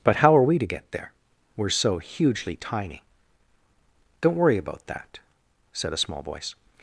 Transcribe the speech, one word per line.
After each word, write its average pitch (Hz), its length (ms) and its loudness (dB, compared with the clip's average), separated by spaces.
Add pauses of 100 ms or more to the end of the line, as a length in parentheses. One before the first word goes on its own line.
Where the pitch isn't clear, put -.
"But 110 140 4
how 156 180 8
are 139 80 8
we 156 140 2
to 123 80 -2
get - 240 -10
there; - 240 -12 (440)
we're 101 140 -2
so 95 280 0
hugely 107 560 -2
tiny?" 95 480 -10 (1160)
"Don't 170 160 2
worry 160 200 4
about 73 300 -8
that," - 320 -14 (540)
said 78 200 -6
a 80 120 -4
small 71 180 -10
voice. 73 320 -12 (280)